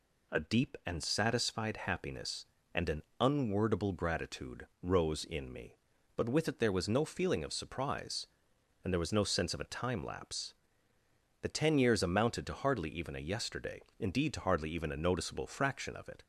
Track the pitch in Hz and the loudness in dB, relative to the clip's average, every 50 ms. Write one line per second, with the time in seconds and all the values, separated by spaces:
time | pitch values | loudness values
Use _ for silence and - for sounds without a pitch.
0 | _ _ _ _ _ _ - 98 78 _ 110 117 143 - - - _ 92 87 80 | _ _ _ _ _ _ -4 -4 -2 _ 2 2 2 0 -6 -10 _ -6 -4 -4
1 | - - - - 101 113 120 117 - - - 113 110 110 104 - - - 90 - | -4 -2 0 2 2 2 2 2 0 -2 -2 -2 -4 -4 -4 -4 -4 -4 -4 -4
2 | - 71 65 58 - - - - - _ _ _ _ _ _ - 90 80 78 80 | -4 -8 -8 -8 -8 -8 -8 -8 -12 _ _ _ _ _ _ 0 0 0 -2 -2
3 | - _ _ _ 117 131 147 147 131 107 95 101 110 110 104 90 104 101 90 - | -6 _ _ _ 4 4 4 4 2 2 2 2 4 4 2 2 2 0 0 0
4 | 85 85 82 - 69 - - - 69 64 60 - - _ _ _ - 87 92 90 | 0 0 0 -2 -4 -6 -8 -10 -10 -10 -10 -12 -14 _ _ _ 0 4 4 4
5 | 82 78 78 73 - - 82 73 67 64 62 60 57 - - _ _ _ _ _ | 6 4 0 -2 -4 -6 -6 -6 -6 -6 -10 -12 -14 -14 -18 _ _ _ _ _
6 | _ _ _ - 110 117 123 160 160 - - _ 117 110 92 92 87 104 107 139 | _ _ _ -2 0 2 2 2 2 0 -2 _ 2 2 2 2 2 2 2 2
7 | 156 - - - 185 180 135 87 73 67 - - - - - - 131 143 - - | 0 0 -2 -2 0 0 0 0 -2 -4 -6 -8 -8 -8 -6 -4 -2 -2 -2 -4
8 | - - - - - _ _ _ _ _ _ _ _ _ _ _ _ 92 92 85 | -6 -6 -6 -8 -8 _ _ _ _ _ _ _ _ _ _ _ _ 0 2 2
9 | 82 - 107 107 101 - - - 90 80 - 71 - - - - - 127 123 92 | 0 2 2 2 2 4 2 2 2 0 -2 -4 -6 -8 -6 -4 -4 -2 -2 -2
10 | 65 57 50 - - _ - - - - - _ _ _ _ _ _ _ _ _ | -4 -6 -8 -8 -10 _ -8 -8 -8 -8 -14 _ _ _ _ _ _ _ _ _
11 | _ _ _ _ _ _ _ _ - 98 - - 151 156 156 143 127 120 113 95 | _ _ _ _ _ _ _ _ -4 -4 -2 2 2 4 6 6 6 6 6 6
12 | 98 87 90 98 113 117 - - 76 - 85 - - 139 135 107 82 78 - 85 | 4 4 4 4 4 4 2 -2 -4 -6 -6 -2 0 0 0 0 -2 -4 -4 -4
13 | 80 78 71 67 71 78 98 117 - - - 76 - - - - - _ _ _ | -6 -4 -6 -6 -4 -4 -4 -2 -4 -6 -6 -6 -8 -8 -10 -10 -18 _ _ _
14 | 117 101 - 127 151 147 - - - 92 92 80 76 78 82 85 80 78 69 71 | -2 0 2 2 2 2 0 -2 2 2 2 2 2 -2 -2 -2 -2 -2 -2 2
15 | 80 90 92 82 - - - - 65 - - - 139 139 - - - - - - | 2 2 2 2 0 -4 -4 -6 -6 -6 -2 -2 -2 -2 -2 -4 -8 -8 -8 -10
16 | - - - - - | -12 -14 -16 -16 -18